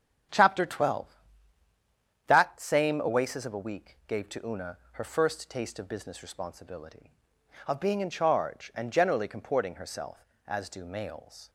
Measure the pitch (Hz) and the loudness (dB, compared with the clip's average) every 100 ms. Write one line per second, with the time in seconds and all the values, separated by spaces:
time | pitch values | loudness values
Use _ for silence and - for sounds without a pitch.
0 | _ _ _ - 190 190 175 - 143 110 | _ _ _ 6 8 8 -2 0 0 0
1 | - _ _ _ _ _ _ _ _ _ | -8 _ _ _ _ _ _ _ _ _
2 | _ _ - 147 175 - - 147 151 151 | _ _ 6 6 6 -2 0 2 4 2
3 | - 120 127 139 120 104 107 98 - _ | 2 2 0 -6 -6 -8 -6 -10 -12 _
4 | - 104 101 - 113 104 90 90 _ - | -6 -6 -6 -10 -6 -6 -8 -12 _ -12
5 | 113 - 160 - - 127 110 - 101 107 | -4 0 0 0 -10 -8 -8 -8 -8 -8
6 | - - 90 - 87 - 82 87 78 - | -8 -14 -14 -10 -10 -10 -14 -14 -14 -20
7 | - _ _ _ _ - - 139 190 202 | -20 _ _ _ _ -12 -6 -2 0 0
8 | 185 - 165 127 76 - - - 117 160 | -4 2 4 4 0 -8 -12 -8 0 4
9 | 185 131 104 107 - 135 95 80 87 - | 4 2 -2 -8 0 0 0 -8 -12 -10
10 | 71 - _ _ - 101 98 98 87 98 | -10 -12 _ _ -6 -6 -6 -12 -10 -8
11 | 98 78 - - - | -8 -10 -16 -20 -20